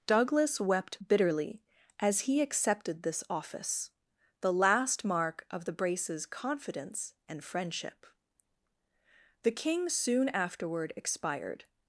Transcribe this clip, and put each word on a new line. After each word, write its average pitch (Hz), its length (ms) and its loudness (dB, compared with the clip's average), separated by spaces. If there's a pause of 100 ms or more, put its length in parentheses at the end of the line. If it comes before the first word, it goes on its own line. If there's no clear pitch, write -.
Douglas 294 520 4
wept 190 480 0
bitterly 170 560 2 (360)
as 208 220 2
he 277 200 2
accepted 208 640 0
this 165 260 -2
office - 640 -6 (520)
the 185 100 2
last 196 500 4
mark 165 460 0
of 175 140 -8
the - 80 -4
Brace's 175 540 -2
confidence - 880 -6 (160)
and 160 120 -8
friendship. - 640 -6 (1400)
The 226 80 4
King 330 360 -2
soon 262 420 0
afterward 165 680 -4
expired - 680 -6 (240)